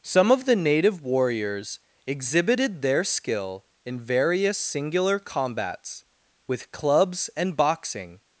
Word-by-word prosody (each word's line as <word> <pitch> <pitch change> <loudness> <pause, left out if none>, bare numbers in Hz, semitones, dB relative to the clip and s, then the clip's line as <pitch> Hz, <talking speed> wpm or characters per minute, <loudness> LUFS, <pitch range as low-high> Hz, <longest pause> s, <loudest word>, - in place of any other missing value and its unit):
Some 185 +5 +4
of 260 0 +4
the 250 -2 +5
native 165 +1 +2
warriors 115 -6 -2 0.3
exhibited 170 - 0
their 135 +4 +2
skill 95 - -3 0.2
in 125 0 -8
various 175 - +1
singular 180 +7 -1
combats, 130 - -6 0.4
with 130 -1 -6
clubs 180 +5 +1
and 180 -1 -2
boxing. 110 - -2
150 Hz, 115 wpm, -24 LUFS, 125-185 Hz, 0.4 s, the